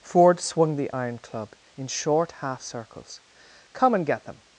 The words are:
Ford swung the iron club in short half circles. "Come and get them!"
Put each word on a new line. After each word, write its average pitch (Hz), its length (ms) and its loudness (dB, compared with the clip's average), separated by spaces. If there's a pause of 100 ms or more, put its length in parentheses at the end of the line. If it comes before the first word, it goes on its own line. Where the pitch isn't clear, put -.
Ford 175 380 6
swung 156 360 0
the 139 160 -4
iron 120 280 -6
club - 360 -12 (220)
in 135 120 -12
short 160 440 -2
half 131 300 -10
circles. - 580 -16 (520)
"Come 254 220 2
and 180 120 -2
get 127 200 -2
them!" - 160 -18 (180)